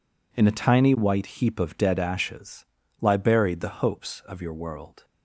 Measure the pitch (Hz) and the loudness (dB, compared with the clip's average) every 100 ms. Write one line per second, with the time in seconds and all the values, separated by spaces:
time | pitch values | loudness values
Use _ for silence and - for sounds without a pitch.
0 | _ _ _ - 104 104 - 123 135 127 | _ _ _ 2 2 4 4 6 6 4
1 | 101 98 - - 117 110 87 - 98 92 | 2 0 -4 -4 -4 -2 -6 0 0 0
2 | 90 92 - - - - _ _ _ _ | -2 -4 -8 -10 -18 -20 _ _ _ _
3 | 107 101 104 113 101 87 - - 120 - | 0 2 2 2 2 -2 -8 -4 -4 -4
4 | - - - 92 85 80 82 76 76 - | -12 -16 -14 -10 -10 -10 -10 -12 -16 -20
5 | _ _ | _ _